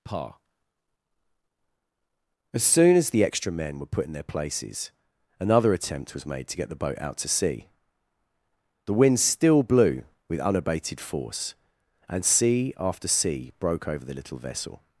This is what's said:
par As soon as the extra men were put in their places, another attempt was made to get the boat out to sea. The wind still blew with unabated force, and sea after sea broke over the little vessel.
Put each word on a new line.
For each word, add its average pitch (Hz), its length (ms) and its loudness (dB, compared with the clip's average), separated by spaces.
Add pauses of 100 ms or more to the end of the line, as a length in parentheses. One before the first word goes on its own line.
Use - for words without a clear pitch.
par 69 340 -8 (2250)
As 120 100 -2
soon 170 320 6
as 170 140 2
the 107 140 4
extra - 280 -2
men 76 280 -6
were 71 60 -8
put 78 200 -4
in 76 80 -10
their 73 100 -8
places, - 680 -8 (480)
another 110 340 4
attempt 73 400 -6
was 69 120 -10
made 67 220 -8
to - 100 -10
get 87 120 -6
the 78 60 -10
boat 71 240 -4
out 71 200 -8
to - 80 -8
sea. 71 400 -2 (1160)
The - 80 -2
wind 127 260 6
still 156 440 4
blew 101 400 4 (240)
with 82 120 -4
unabated 82 600 -2
force, - 560 -8 (540)
and 92 160 -4
sea 123 520 2
after 90 300 -4
sea 65 520 -2
broke 85 280 -2
over 76 180 -6
the 67 100 -10
little 67 220 -12
vessel. - 440 -10 (180)